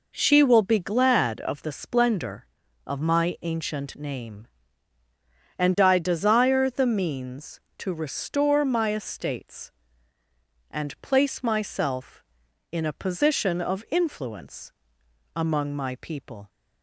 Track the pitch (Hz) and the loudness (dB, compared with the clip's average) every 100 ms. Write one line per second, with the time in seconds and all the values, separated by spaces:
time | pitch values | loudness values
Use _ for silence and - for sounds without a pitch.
0 | _ - - 294 277 233 190 220 180 226 | _ -4 4 6 8 6 6 2 2 2
1 | 262 220 123 110 - - 156 - - 240 | 4 4 2 -2 -4 -4 -6 -8 -2 2
2 | 240 202 120 107 _ _ _ _ - 139 | 2 0 -4 -8 _ _ _ _ -8 -2
3 | 160 165 170 - 170 165 - 147 139 - | 2 2 2 -2 -4 -4 -4 -6 -8 -8
4 | 147 135 117 104 113 _ _ _ _ _ | -8 -6 -8 -12 -18 _ _ _ _ _
5 | _ _ _ _ _ - 180 180 190 185 | _ _ _ _ _ 0 0 4 4 4
6 | 180 165 202 226 254 269 262 262 254 214 | 2 0 4 4 4 2 0 0 0 0
7 | 175 135 127 127 - - _ - 202 160 | -2 -4 -6 -10 -14 -20 _ -10 -8 -6
8 | 160 - - 285 294 294 277 240 214 214 | -6 -8 -4 0 2 2 2 0 0 -2
9 | - - 160 123 - - - _ _ _ | -6 -6 -4 -4 -8 -18 -20 _ _ _
10 | _ _ _ _ _ _ _ 151 147 - | _ _ _ _ _ _ _ -6 -6 -8
11 | - 269 285 - 247 214 208 - 151 127 | 0 2 2 -2 -2 -2 -2 -2 -2 -2
12 | - - _ _ _ _ _ 170 156 - | -8 -20 _ _ _ _ _ -2 -2 -2
13 | 190 180 294 - 196 175 - 190 - 359 | -6 2 0 2 -2 -2 -2 -4 -2 0
14 | 339 - 127 104 78 - - _ _ _ | 0 -2 -8 -8 -12 -18 -20 _ _ _
15 | _ _ _ 165 160 151 143 143 131 127 | _ _ _ -4 0 0 -2 -4 -4 -6
16 | - 147 - 110 101 _ _ _ | -8 -10 -8 -16 -16 _ _ _